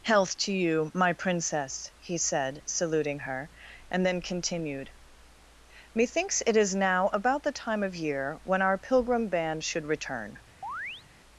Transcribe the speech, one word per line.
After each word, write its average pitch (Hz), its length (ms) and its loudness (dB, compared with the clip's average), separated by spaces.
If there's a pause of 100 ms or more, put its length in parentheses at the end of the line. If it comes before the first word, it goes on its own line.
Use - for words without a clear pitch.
"Health 202 340 4
to - 160 -2
you, 160 420 2
my 180 180 4
Princess!" 165 800 -2
he - 220 -6
said 143 480 -2
saluting 151 540 0
her, 139 320 -8 (360)
and 185 160 0
then 180 160 2
continued, 165 680 -4 (1040)
"Methinks 285 540 0
it 220 100 4
is 202 160 4
now 190 380 4
about 254 320 0
the 294 80 0
time 214 320 -2
of 190 100 -4
year 147 500 -2
when 190 180 2
our 190 160 4
pilgrim 240 500 2
band 160 340 0
should 156 240 -4
return." 135 540 -4 (1000)